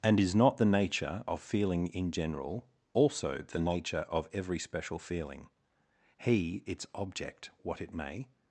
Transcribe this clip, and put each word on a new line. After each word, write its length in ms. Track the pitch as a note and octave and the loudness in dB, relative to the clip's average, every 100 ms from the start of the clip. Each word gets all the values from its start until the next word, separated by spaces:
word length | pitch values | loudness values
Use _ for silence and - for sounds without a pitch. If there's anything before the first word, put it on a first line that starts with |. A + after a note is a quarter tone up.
And 160 | A2 G2+ | 6 6
is 140 | F#2 | 6
not 240 | G#2 C3 - | 6 6 6
the 80 | |
nature 580 | A2 G2+ G2 - C#2+ F#2 - | 4 4 2 -2 -4 -6 -6
of 140 | E2+ | -6
feeling 440 | - G#2 G2+ F2 F2 | -2 0 2 0 -2
in 240 | F#2 F2+ | -2 -4
general, 540 | E2+ D#2+ D2 C2+ G#2+ - _ _ | -2 -2 -4 -6 -8 -10 _ _
also 440 | - C#3+ - D2+ C#2 | 2 2 2 -4 -4
the 220 | C#2+ E2+ | -4 -2
nature 460 | E2+ F2 - D#2+ - | 0 0 -2 -6 -2
of 200 | E2 D#2 | -4 -2
every 240 | G2+ F#2 F2 | -6 -4 -6
special 400 | - D#2+ - E2+ | -4 -8 -6 -10
feeling, 500 | - F2 D2 C#2 - _ _ _ _ _ _ _ | -6 -6 -6 -10 -16 _ _ _ _ _ _ _
he 460 | - A2+ E2+ F2+ | 2 2 2 -6
its 220 | - F#2 - | -8 -8 -8
object 560 | - G2 - C#2+ - - _ | -8 -8 -8 -10 -10 -20 _
what 200 | F2 D#2 | -8 -8
it 120 | E2 | -8
may? 380 | D#2+ C#2+ F2+ C3+ _ _ | -8 -8 -10 -12 _ _